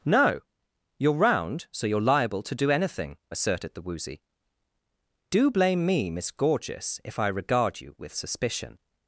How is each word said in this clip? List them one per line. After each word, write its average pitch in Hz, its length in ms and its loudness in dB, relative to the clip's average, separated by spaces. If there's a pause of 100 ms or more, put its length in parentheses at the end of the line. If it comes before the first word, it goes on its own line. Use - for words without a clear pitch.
"No; 160 360 2 (560)
you're 147 160 2
round, 147 580 0
so - 160 -4
you're 107 140 2
liable 113 420 2
to - 120 -6
do 139 160 2
anything," 143 460 -2 (120)
asserted - 460 -4
the 85 60 -12
Woozy. 82 400 -8 (1080)
"Do 262 220 4
blame 185 360 4
me, 143 260 2
Miss 87 200 -6
Gorgeous, - 760 -2
if - 140 -8
I 107 100 0
regard 98 520 0
you 69 180 -18
with - 160 -14
suspicion. - 640 -6 (280)